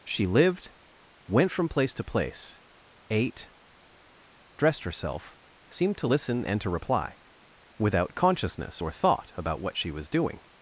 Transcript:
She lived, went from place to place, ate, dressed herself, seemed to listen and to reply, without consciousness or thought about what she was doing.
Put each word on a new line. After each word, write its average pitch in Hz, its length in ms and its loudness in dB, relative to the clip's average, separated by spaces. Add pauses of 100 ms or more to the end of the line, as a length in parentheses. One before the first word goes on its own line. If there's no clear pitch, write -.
She - 220 0
lived, 160 460 2 (560)
went 139 240 4
from 170 180 0
place 131 260 0
to - 80 -4
place, - 560 -4 (500)
ate, 110 400 -2 (1080)
dressed 151 260 2
herself, - 540 -6 (320)
seemed 196 300 0
to 147 80 -2
listen 123 400 2
and 104 160 0
to 98 100 -2
reply, 87 480 -2 (600)
without 95 360 2
consciousness - 680 0
or 80 120 -2
thought - 440 0
about 80 240 -4
what 90 160 -6
she 85 160 -4
was 73 160 -8
doing. - 340 -2 (200)